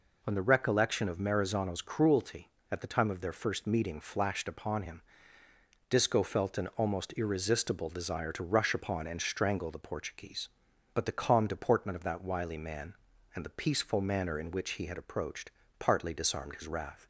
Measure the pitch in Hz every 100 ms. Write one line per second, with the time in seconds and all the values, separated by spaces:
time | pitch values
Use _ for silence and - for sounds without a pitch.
0 | _ _ - 98 95 131 - 104 113 -
1 | 101 87 101 104 95 101 95 85 - -
2 | 160 139 - - - _ _ - - -
3 | 110 92 87 - 113 95 - 117 98 76
4 | - 101 98 - - 82 107 107 92 82
5 | _ - - - - _ _ _ _ 127
6 | - 113 95 107 98 - 90 - 107 98
7 | - - 107 95 95 113 - 95 82 87
8 | 87 82 80 - 87 110 - 90 - 87
9 | 80 85 - - 101 98 82 78 - 78
10 | - - - - - _ _ _ _ -
11 | 110 - - 117 107 95 - 113 107 87
12 | 87 85 92 92 87 80 80 76 78 -
13 | _ _ _ - 76 - 156 139 - 104
14 | 98 98 87 78 85 92 - - 82 87
15 | - - 78 - - _ _ _ - 98
16 | 85 80 82 - 71 - 78 80 76 -